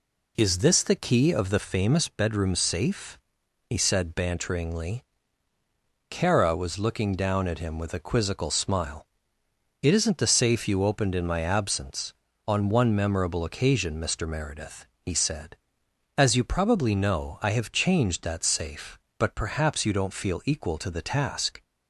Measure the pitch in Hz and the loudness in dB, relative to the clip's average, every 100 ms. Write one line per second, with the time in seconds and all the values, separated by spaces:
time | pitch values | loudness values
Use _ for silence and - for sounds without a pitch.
0 | _ _ _ - 104 90 135 - - 196 | _ _ _ 0 2 4 4 4 2 -2
1 | - 120 151 170 95 101 - 95 101 160 | 2 4 4 2 0 -2 0 0 2 2
2 | - - 104 107 95 87 - 82 139 - | 0 -2 -2 2 0 2 0 0 -2 -2
3 | - - _ _ _ _ _ 110 - 98 | -10 -18 _ _ _ _ _ 0 2 2
4 | 85 87 87 85 - 87 82 85 82 120 | 0 -2 -2 -2 -4 -4 -4 -4 -6 -8
5 | _ _ _ _ _ _ _ _ _ _ | _ _ _ _ _ _ _ _ _ _
6 | _ - 175 151 85 85 90 101 107 - | _ -2 2 4 4 2 -2 -2 -2 0
7 | 104 92 95 95 92 78 82 80 82 87 | -2 0 0 0 -2 -4 -6 -6 -6 -8
8 | - 123 98 95 78 - - 95 76 76 | -2 0 0 -2 -2 -2 0 -2 -2 -8
9 | - _ _ _ _ _ _ _ 139 214 | -18 _ _ _ _ _ _ _ 2 4
10 | 220 175 113 - 120 117 - 95 101 104 | 2 0 2 4 4 2 0 2 2 0
11 | 101 90 87 85 82 101 101 - 69 - | -2 0 -2 -2 0 0 0 -4 -4 -8
12 | - _ _ _ - 104 101 113 123 104 | -10 _ _ _ -2 0 2 4 4 2
13 | 101 98 90 85 82 - 131 123 85 78 | 2 0 0 -2 -4 0 2 2 0 -4
14 | 78 - 80 78 76 73 73 - - _ | -4 -4 -4 -4 -8 -10 -14 -16 -20 _
15 | - 80 - 78 78 - _ _ _ _ | -4 -2 -2 -4 -12 -20 _ _ _ _
16 | _ - 135 123 120 - 202 226 123 98 | _ 2 4 4 0 0 2 2 2 2
17 | 101 85 73 - 104 113 107 - - 185 | 2 0 -4 -4 -2 -2 -2 -2 2 2
18 | 104 87 85 82 - - 78 73 - - | 2 0 -4 -2 0 0 -4 -10 -16 -18
19 | _ _ 107 - 110 - 151 - 110 98 | _ _ -2 0 -4 0 0 0 0 0
20 | 95 - 101 87 - 147 92 80 98 82 | -2 -4 -4 -2 -2 -2 -4 -4 -4 -6
21 | - 135 131 - - - _ _ | -2 -2 -2 -4 -6 -6 _ _